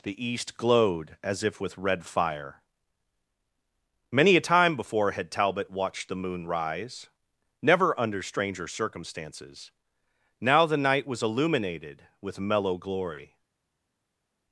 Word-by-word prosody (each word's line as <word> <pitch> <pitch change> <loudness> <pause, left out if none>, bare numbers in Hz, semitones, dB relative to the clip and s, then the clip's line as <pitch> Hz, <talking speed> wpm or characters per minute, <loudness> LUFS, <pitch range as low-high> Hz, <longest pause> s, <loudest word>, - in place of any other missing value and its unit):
The 100 +5 -7
east 120 0 -5
glowed 110 -10 +2
as 100 +1 -4
if 105 -2 -2
with 95 -2 -7
red 95 -3 -2
fire. 75 -2 -4 1.5
Many 150 +9 +7
a 165 - +6
time 170 0 +5
before 105 -7 -1
had 95 - -7
Talbot 100 -1 -1
watched 95 0 -5
the - - -6
moon 90 -2 -7
rise, 80 -2 -6 0.5
never - - +5
under 105 -5 -2
stranger 95 -2 -4
circumstances. 80 -7 -9 0.7
Now 145 +8 +6
the 155 -2 0
night 140 0 +2
was 125 -4 -6
illuminated 110 - -2 0.2
with - - -10
mellow 100 -2 0
glory. 95 -3 -8
100 Hz, 125 wpm, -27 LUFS, 90-120 Hz, 1.5 s, Many